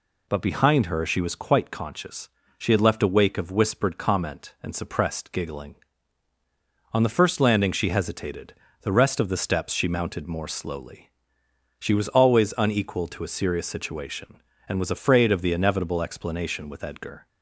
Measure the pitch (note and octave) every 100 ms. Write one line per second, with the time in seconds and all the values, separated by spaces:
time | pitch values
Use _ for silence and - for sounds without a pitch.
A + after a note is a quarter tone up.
0 | _ _ _ G2+ F#2+ - C#3 D3+ F2+ D#2+
1 | E2 F#2+ F2 - - C#3 - - D#2 -
2 | - - - _ _ _ - A2 A2 -
3 | G2 G2 G2 - E2+ F#2+ G#2+ - G2 -
4 | - G2 D#2+ C#2 - _ F#2 - - -
5 | F#2 - - F#2 E2 D2 D2 - _ _
6 | _ _ _ _ _ _ _ _ _ A2+
7 | A2+ - F3 - C3 G#2+ G2 F2+ F#2+ G2
8 | E2+ - D#2+ C#2 C2+ _ _ _ G#2+ G2
9 | C3+ - G2 F#2 - E2+ - - F2+ E2+
10 | F2 - D#2 D#2+ D#2 - D#2+ C#2+ B1+ -
11 | _ _ _ _ _ _ _ _ - G#2
12 | G#2 C3 C3 A#2+ G#2 - G#2+ G#2 F#2 F#2
13 | E2+ - E2 - F#2+ F2 - E2 - D#2
14 | C#2 - - - _ _ - F#2+ F2+ F2+
15 | - B2+ A2+ F#2+ F2+ E2+ F#2+ G2 E2+ F2
16 | E2 - F2 E2 E2+ - D2 C#2+ D#2 D2
17 | E2 E2 _ _